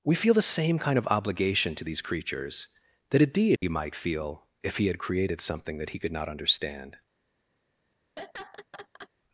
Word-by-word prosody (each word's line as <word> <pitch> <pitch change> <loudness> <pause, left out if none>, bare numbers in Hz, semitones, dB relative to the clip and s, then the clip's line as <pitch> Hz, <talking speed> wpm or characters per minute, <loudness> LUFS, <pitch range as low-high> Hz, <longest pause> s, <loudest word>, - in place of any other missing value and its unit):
We 155 +3 +3
feel 225 +7 +5
the 215 - +5
same 165 -4 +5
kind 145 -3 0
of 120 - 0
obligation 95 -4 +1
to - - -8
these 80 -1 -3
creatures - - -5 0.4
that 140 +2 +5
a 150 - +8
deity 195 - +2
might 75 -3 -5
feel 75 -2 -6 0.2
if - - -4
he 105 - +2
had 90 -2 -2
created 90 -1 -2
something 75 - -3
that 75 0 -8
he - - -9
could 80 - -5
not 75 -1 -6
understand. 70 -2 0
90 Hz, 160 wpm, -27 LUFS, -, 0.4 s, a